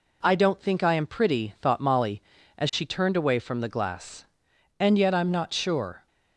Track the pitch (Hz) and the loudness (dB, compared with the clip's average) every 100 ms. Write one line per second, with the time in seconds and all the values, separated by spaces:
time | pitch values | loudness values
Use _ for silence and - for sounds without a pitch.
0 | _ _ 175 185 196 - - 185 175 160 | _ _ 0 4 2 2 -4 0 2 0
1 | 156 - 220 131 107 - 139 120 139 127 | -2 0 0 0 -2 -2 0 0 2 2
2 | 113 104 _ _ _ - 147 - 160 - | 0 -4 _ _ _ -6 -4 -4 -6 -2
3 | 185 185 147 123 - 120 117 117 98 90 | 0 0 2 0 -2 -6 -4 -4 -4 -6
4 | - - _ _ _ _ _ _ 202 202 | -16 -20 _ _ _ _ _ _ 2 4
5 | 190 180 175 180 165 - - 156 95 - | 2 2 0 -2 -4 -4 -2 -2 -4 -10
6 | _ _ _ | _ _ _